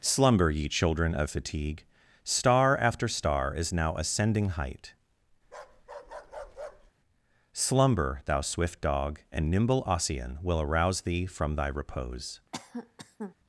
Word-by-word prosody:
Slumber, 115 -11 +5
ye 75 -1 -2
children 80 0 +1
of 75 -1 -2
fatigue; 75 +2 -7 0.4
Star 130 +2 +5
after 120 0 +1
star 70 - -1
is 85 +4 -3
now 80 -2 -1
ascending 105 +5 +1
height. 75 -7 -9 2.6
Slumber! 110 - +2
thou 70 -3 0
swift 85 +4 -3
dog 70 -1 -2
and 80 0 -2
nimble 120 +7 +2
Ossian 80 -9 -2
will 85 -3 -1
arouse 80 +4 +1
thee 90 +1 -3
from 85 -5 -4
thy 70 -2 -2
repose. 65 -3 -9
85 Hz, 110 wpm, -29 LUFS, 75-100 Hz, 2.6 s, Slumber